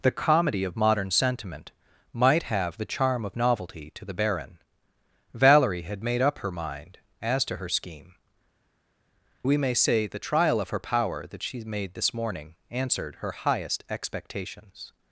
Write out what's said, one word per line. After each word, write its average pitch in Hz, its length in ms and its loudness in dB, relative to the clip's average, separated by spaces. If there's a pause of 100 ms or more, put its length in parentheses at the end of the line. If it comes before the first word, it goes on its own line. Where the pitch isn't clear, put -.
The 131 80 6
comedy 151 520 2
of 90 120 -2
modern 107 360 2
sentiment 98 600 -2 (400)
might 131 320 4
have 92 340 0
the 107 100 -4
charm 127 360 0
of 101 120 -6
novelty 123 580 0
to - 100 -14
the 101 120 -8
Baron; 90 420 -2 (760)
Valerie 120 480 6
had 98 180 -6
made 120 220 0
up 143 160 0
her 98 120 -4
mind 78 460 -8 (240)
as 127 240 0
to - 120 -6
her 90 120 -8
scheme; - 460 -6 (1300)
we 143 100 4
may 135 160 0
say 113 320 2
the 101 140 -8
trial 151 400 2
of 95 120 -2
her 101 100 -2
power 92 460 -2
that - 160 -10
she 127 180 -8
made 104 340 -4
this - 180 -2
morning 90 420 -4 (160)
answered 120 460 -4
her 101 140 -4
highest 101 580 -2
expectations. - 1040 -8 (200)